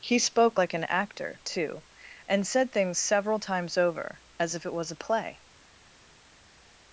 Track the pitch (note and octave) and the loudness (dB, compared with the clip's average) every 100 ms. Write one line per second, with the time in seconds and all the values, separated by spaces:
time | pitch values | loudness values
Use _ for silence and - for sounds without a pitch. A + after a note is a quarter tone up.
0 | - A#3+ - - A#3 G3+ F3+ E3+ D#3+ F3+ | 2 2 4 4 4 4 0 -2 -2 -2
1 | G3+ - - - - F#3+ D3 - - - | -2 -6 -10 -10 -8 -4 -4 -6 -14 -20
2 | - - - G3+ F#3+ C4 C4 G#3 F#3 F3 | -20 -18 -2 0 2 0 2 0 0 -2
3 | - G3+ G3+ G#3+ G3+ F#3 F3 - F3 D3+ | 2 2 2 -2 -2 -4 0 2 2 0
4 | - - - - E3+ E3 F3+ E3+ D#3+ D#3+ | -8 -12 -20 -4 -2 -2 -4 -6 -6 -8
5 | - A3 D#3+ - - - - - - - | -2 -2 -2 -10 -20 -20 -20 -20 -20 -20
6 | - - - - - - - - - | -20 -20 -20 -20 -20 -20 -20 -20 -20